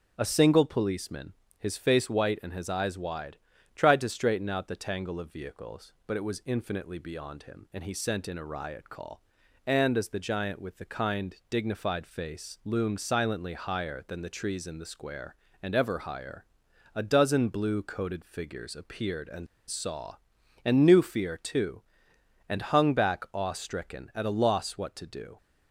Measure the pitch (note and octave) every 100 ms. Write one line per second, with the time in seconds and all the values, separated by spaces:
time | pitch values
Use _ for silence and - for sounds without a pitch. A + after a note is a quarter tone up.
0 | _ - - - D3+ D#3 D3 B2+ G2+ F2+
1 | - C#2+ C2 - _ _ G#2 - - B2+
2 | - G#2+ G#2+ G#2 F2+ F#2 F2 F#2 G2 F#2
3 | F2 E2 D2 - _ _ _ - D#3 C#3
4 | A#2+ - A#2+ G#2 G2+ F#2+ F#2 F2+ - F#2+
5 | F#2 F2 E2 D#2+ C#2 - A1+ A1 - _
6 | - G#2+ G#2 G2 - B2 - G2+ E2 F2
7 | E2 D#2+ D2 D2 - - - F#2+ F2 F#2+
8 | - G#2 F#2 F2 D2+ D2 D2 C2 - -
9 | G1+ - _ _ _ _ - C3+ C3+ A#2
10 | G2+ G2+ F#2+ G#2+ G2+ F2+ F#2+ - - -
11 | G#2+ G2+ F#2+ - _ A#2 A2 G2+ G2+ F2
12 | D#2+ - D#2+ D#2 - - G#2+ A#2 A2+ G2+
13 | - A#2 A2+ G#2 F2 D#2+ - F#2 E2+ C2+
14 | - F2 E2+ - G#2 F#2+ E2+ D#2+ D#2 -
15 | C#2+ C#2+ B1+ - _ _ F#2+ A2+ A#2+ E2+
16 | - C2 C2 - _ _ _ _ _ A2
17 | G#2+ C#3+ C#3+ C#3+ A#2 G2+ G#2+ G#2+ - -
18 | F#2 F2 - - D#2 C2 A#1+ D2+ - -
19 | G#2 E2 D2 E2 F2 _ - - F#2 D2+
20 | G#1+ - _ _ _ _ A#2+ C3 D3+ F3+
21 | - A2+ F#2+ E2 - C#3 F#2 - _ _
22 | _ _ _ _ - G2+ - D3 D3+ C3
23 | G2+ F2 - G2 F#2+ F2 - - - C2+
24 | - A2 G#2+ G#2 A#2 G2 - - F#2 -
25 | F2 C2+ A1 - _ _ _